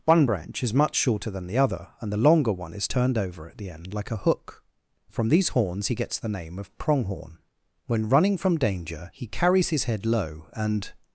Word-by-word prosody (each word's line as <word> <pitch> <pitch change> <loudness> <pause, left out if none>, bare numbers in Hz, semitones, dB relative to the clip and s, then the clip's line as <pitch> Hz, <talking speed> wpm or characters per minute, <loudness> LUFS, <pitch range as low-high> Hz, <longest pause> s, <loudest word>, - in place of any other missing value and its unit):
One 160 -1 +7
branch 110 - -1
is 115 -3 0
much 150 +3 +3
shorter 115 -3 +1
than 95 -3 -7
the 110 +8 -1
other, 135 -1 +1
and 105 -3 -4
the - - -1
longer 145 -1 +5
one 90 -3 -9
is 100 - -1
turned 125 -1 +1
over 90 -6 -4
at - - -24
the 100 -3 -9
end 85 +4 -12
like 105 -1 -5
a 115 - -3
hook. - - -1 0.5
From 110 -1 -2
these 170 +5 +5
horns 100 -4 0
he - - 0
gets 120 0 -3
the 115 - -6
name 90 -4 -6
of 100 - -11
Pronghorn. 110 - -2 0.5
"When 110 -2 -1
running 185 +9 +5
from 175 -1 +1
danger 85 - -3
he 130 -3 -8
carries 180 - +3
his 155 -5 +1
head 110 -4 -3
low 80 -9 -2
and 105 -2 -3
110 Hz, 215 wpm, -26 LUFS, 95-135 Hz, 0.5 s, One